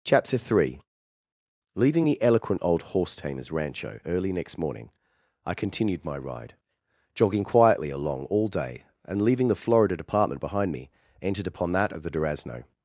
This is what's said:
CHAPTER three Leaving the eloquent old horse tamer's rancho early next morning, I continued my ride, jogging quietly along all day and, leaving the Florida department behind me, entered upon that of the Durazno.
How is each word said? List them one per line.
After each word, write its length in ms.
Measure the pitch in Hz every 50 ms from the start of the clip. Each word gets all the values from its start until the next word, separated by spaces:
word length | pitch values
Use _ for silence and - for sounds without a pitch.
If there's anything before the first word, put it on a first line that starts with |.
| _
CHAPTER 360 | - 143 131 - - 135 120
three 400 | - - 113 98 76 64 65 71 _ _ _ _ _ _ _ _ _ _ _ _ _ _ _ _ _ _ _
Leaving 320 | 95 117 139 151 170 160
the 160 | 151 135 -
eloquent 400 | 110 120 117 110 - - 101 87 -
old 180 | 87 85 82
horse 360 | - - - 95 87 - -
tamer's 340 | - - 73 69 65 64 -
rancho 480 | 78 80 78 73 62 - - 57 53 55 _
early 260 | 78 87 92 92 98
next 280 | 92 90 - - - -
morning, 320 | 82 73 60 55 57 - _ _ _ _ _ _ _ _ _ _ _
I 120 | - 90
continued 500 | - - 101 - - 113 104 90 82 -
my 140 | 80 71 71
ride, 340 | 64 67 62 58 57 - - _ _ _ _ _ _ _ _ _ _ _ _
jogging 280 | - 117 98 101 104 101
quietly 460 | - - 120 113 113 104 - 73 73
along 360 | 69 71 73 76 69 65 69
all 240 | - 98 104 107 107
day 360 | 92 82 71 64 62 - _ _ _ _ _
and, 160 | - 92 101
leaving 260 | 104 117 127 123 127 120
the 80 | 101
Florida 400 | - - - 117 113 107 92 92
department 460 | 78 78 - - 104 104 57 67 67
behind 280 | 69 73 98 101 101 92
me, 200 | 73 64 65 - _ _ _ _ _ _
entered 240 | - 95 98 104 90
upon 260 | 90 - - 90 85
that 220 | 90 92 104 - -
of 80 | 82
the 80 | 76 82
Durazno. 560 | 71 80 78 76 76 69 - 64 60 60 62 _ _ _